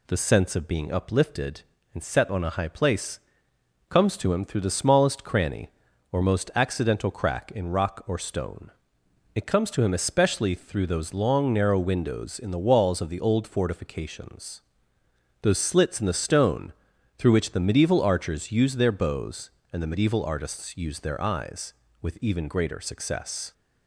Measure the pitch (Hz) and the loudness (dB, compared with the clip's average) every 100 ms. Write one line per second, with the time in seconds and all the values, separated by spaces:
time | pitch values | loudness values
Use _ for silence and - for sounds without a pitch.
0 | - 92 - 110 90 92 76 82 76 87 | -2 -2 4 4 4 -2 -4 -4 -2 -6
1 | - 117 156 - 69 73 _ _ _ 87 | 0 0 0 -2 -8 -10 _ _ _ -14
2 | - - - 98 82 - 82 - 147 101 | 0 2 2 0 -2 -2 -6 0 0 0
3 | - - _ _ _ _ _ _ _ 170 | -4 -14 _ _ _ _ _ _ _ 4
4 | 196 - 95 87 101 107 95 - 135 139 | 4 2 0 0 -2 -2 -2 0 4 6
5 | 139 - - 104 78 57 - _ _ _ | 4 0 -2 0 0 -4 -12 _ _ _
6 | _ 90 95 95 - 120 127 - 113 104 | _ 0 2 2 0 -2 -2 0 0 0
7 | 101 - 82 60 - 107 87 95 98 - | -2 -2 -2 -2 -8 -8 -4 0 0 -4
8 | - 87 - - 55 - - _ _ _ | -8 -8 -6 -8 -8 -12 -20 _ _ _
9 | _ _ _ - - 202 220 - 110 87 | _ _ _ -8 0 0 0 0 0 0
10 | - - - - 104 87 - 101 87 85 | -2 2 0 2 -2 -2 -4 -4 -2 -2
11 | 78 95 110 139 143 107 101 98 90 92 | -4 -4 0 0 2 2 2 2 2 0
12 | 76 58 57 - 98 87 101 123 95 90 | -2 -6 -10 -10 -8 -4 4 4 4 0
13 | 82 87 110 110 - - 90 87 - - | -6 -2 0 0 0 -2 -2 -4 -10 -10
14 | 78 - - - - - _ _ _ _ | -10 -12 -16 -16 -16 -18 _ _ _ _
15 | _ _ _ _ 110 95 - 175 175 - | _ _ _ _ 2 2 4 4 4 2
16 | 101 - - 151 120 60 50 - _ _ | -2 -2 2 4 4 0 -8 -18 _ _
17 | _ _ 127 110 - 92 92 113 160 180 | _ _ 6 6 2 0 4 4 6 4
18 | 101 87 - 78 - 107 135 131 120 98 | 2 0 -2 -6 -2 0 2 4 0 2
19 | 80 69 53 - - _ _ 87 80 85 | -2 -2 -6 -12 -18 _ _ -6 -4 0
20 | 107 110 78 76 73 - - - 80 71 | 0 0 -2 -4 -6 -10 -12 -6 -6 -6
21 | 78 71 104 85 50 - - _ _ _ | -8 -4 -4 -4 -6 -12 -14 _ _ _
22 | - - 113 85 76 92 80 - - - | -8 -4 -2 -2 -2 -2 -2 -4 -12 -12
23 | - - - - - _ _ _ | -8 -8 -8 -12 -12 _ _ _